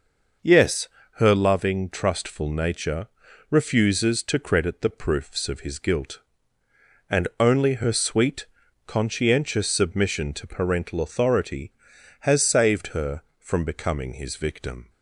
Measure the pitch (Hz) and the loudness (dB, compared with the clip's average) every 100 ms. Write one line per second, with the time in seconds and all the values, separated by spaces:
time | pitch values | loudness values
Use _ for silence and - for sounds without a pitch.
0 | _ _ _ _ 156 170 113 - - _ | _ _ _ _ 6 8 6 0 -10 _
1 | _ - 110 98 98 98 98 95 92 - | _ 2 4 6 4 2 0 -2 -4 -2
2 | 98 85 - - 76 76 82 82 - 78 | -2 -2 -10 -6 -4 -2 -2 -4 -4 -6
3 | 107 _ - - _ 151 - 123 104 92 | -8 _ -20 -20 _ 0 2 2 2 2
4 | 113 113 - 143 - 90 82 - 113 _ | 0 -2 -4 -6 0 0 0 -4 -6 _
5 | - 71 - - - 67 73 71 - 80 | -2 -2 -4 -10 -8 -8 -10 -6 -2 -2
6 | 67 - _ _ _ _ _ _ _ _ | -4 -16 _ _ _ _ _ _ _ _
7 | _ 98 90 _ 117 135 135 127 123 110 | _ -2 -2 _ 2 4 0 0 -2 -2
8 | - 110 131 - - _ _ _ - 110 | -2 0 0 -2 -20 _ _ _ -6 -4
9 | 110 - 120 131 151 107 98 - 92 98 | -4 0 2 2 0 -4 -2 0 0 2
10 | 98 - 73 69 - - 90 87 85 85 | -2 -2 -6 -6 -12 -6 -2 -2 -4 -6
11 | 78 - 123 117 - 69 67 _ _ - | -4 -2 0 0 -2 -10 -12 _ _ -20
12 | - _ - 143 - 127 113 104 - 85 | -20 _ 0 2 2 4 4 2 -4 -6
13 | 73 73 _ _ - 90 78 - 90 73 | -4 -6 _ _ -4 -2 -2 -4 -4 -4
14 | 64 67 67 - 78 - 71 62 60 _ | -6 -10 -12 -6 -6 -6 -12 -12 -18 _